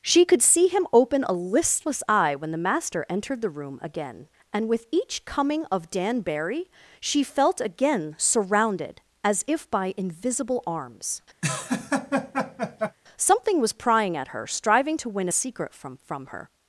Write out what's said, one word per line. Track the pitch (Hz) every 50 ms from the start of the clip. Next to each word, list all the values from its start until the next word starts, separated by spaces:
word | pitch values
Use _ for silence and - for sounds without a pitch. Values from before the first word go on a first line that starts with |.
She | - - - 330 349
could | - 359 240
see | - - - 339 359
him | 370 339 403 359 -
open | - 233 262 - 285 277 262
a | - 185
listless | 175 175 185 202 302 - - - - - 311 277 - - -
eye | 214 208 170 151 143
when | 139 156 156
the | 165
master | 160 170 185 240 339 - - - 175 -
entered | - 175 208 202 - 269 233
the | 226 196
room | 147 147 143 139 139 - -
again. | 160 - 170 147 131 113 85 147 _ _ _ _ _
And | - 208 226
with | 220 233 226 - _
each | - 359 523 - - - _
coming | - - 294 285 285 302 311 320 -
of | 190 185 165 -
Dan | - 190 180 214 247 247
Barry | 180 175 151 151 156 175 247 330 370 _ _ - - - - _
she | - - - 294 269
felt | - - 277 269 330 381 -
again | 247 214 170 - 254 294 294 202 151 151 156
surrounded | - - - - 240 202 185 208 208 220 220 196 165 147 - - - _ _ _ _ -
as | 202 208 202 -
if | - 311 311 - _
by | - 196 190 185 196
invisible | - 190 185 160 165 190 254 240 - 269 220 254 240 -
arms. | - 165 160 135 120 113 - - - - - _ - - _ - 143 - - - - 254 - - - 285 269 - - 285 - - - - 269 - - - - 240 - - _ 165 156 _ _ _ - -
Something | - - - 381 494 - 453 392 320
was | 226 214
prying | - - - 247 226 220 214 190 170
at | 147 131 -
her, | - 113 110
striving | - - - - 220 208 247 269 302 320
to | 311 - 240
win | 196 196 185
a | 180 165
secret | - - 262 - - 160 - -
from | - - 139 127 - _
from | - 160 139 135
her. | - - - - _ _ _ _